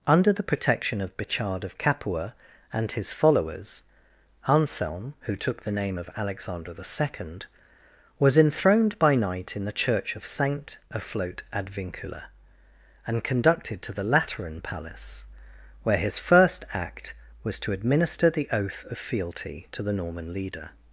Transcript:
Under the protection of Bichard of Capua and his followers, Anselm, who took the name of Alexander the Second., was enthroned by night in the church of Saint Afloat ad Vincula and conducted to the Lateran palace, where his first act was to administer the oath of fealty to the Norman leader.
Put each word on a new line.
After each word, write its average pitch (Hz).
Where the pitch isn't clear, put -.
Under 180
the 190
protection -
of 95
Bichard 98
of 95
Capua 101
and 113
his -
followers, 90
Anselm, 131
who 104
took -
the 107
name 101
of 87
Alexander 92
the 92
Second., 92
was 139
enthroned 196
by 147
night 92
in 101
the 104
church -
of 107
Saint 143
Afloat 95
ad 98
Vincula 90
and 117
conducted 127
to -
the 98
Lateran 98
palace, -
where 107
his 95
first -
act -
was 107
to -
administer 139
the 151
oath 101
of -
fealty 87
to 107
the 104
Norman 85
leader. 92